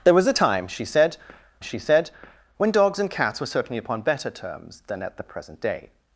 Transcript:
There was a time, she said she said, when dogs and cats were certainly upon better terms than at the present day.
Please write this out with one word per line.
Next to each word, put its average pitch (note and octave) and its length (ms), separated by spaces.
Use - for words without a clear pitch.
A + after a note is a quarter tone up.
There F3 120
was F#3 100
a C4 80
time, G2 380
she - 160
said D#3 320
she - 160
said, D#3 320
when G#3 120
dogs G3+ 300
and G3+ 100
cats C3 300
were C#3+ 60
certainly B2 320
upon A2 240
better C#3 280
terms E2 580
than F#2+ 140
at F#2+ 140
the - 80
present - 380
day. G2+ 280